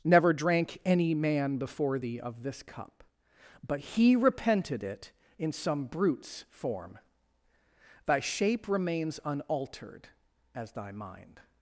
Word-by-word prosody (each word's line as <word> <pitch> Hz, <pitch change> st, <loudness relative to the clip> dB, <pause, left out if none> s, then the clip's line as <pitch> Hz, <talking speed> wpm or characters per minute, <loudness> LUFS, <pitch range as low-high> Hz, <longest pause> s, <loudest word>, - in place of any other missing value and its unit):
Never 170 Hz, +1 st, +8 dB
drank 170 Hz, +2 st, +1 dB
any 175 Hz, -3 st, +4 dB
man 150 Hz, -3 st, +1 dB
before 135 Hz, +1 st, -2 dB
thee 120 Hz, -2 st, -6 dB
of 120 Hz, -1 st, -10 dB
this 140 Hz, -1 st, -7 dB
cup -, -, -15 dB, 0.7 s
but 145 Hz, -, -3 dB
he 230 Hz, -, +5 dB
repented 215 Hz, -, +2 dB
it 100 Hz, +1 st, -9 dB, 0.3 s
in 160 Hz, -1 st, -2 dB
some 150 Hz, -2 st, -3 dB
brute's 165 Hz, +10 st, -2 dB
form. -, -, -7 dB, 1.1 s
Thy -, -, +4 dB
shape 220 Hz, +2 st, 0 dB
remains 170 Hz, -6 st, -1 dB
unaltered 145 Hz, -2 st, -6 dB, 0.5 s
as 115 Hz, -1 st, -9 dB
thy 100 Hz, -3 st, -10 dB
mind. 100 Hz, -1 st, -15 dB
150 Hz, 125 wpm, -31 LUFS, 130-175 Hz, 1.1 s, Never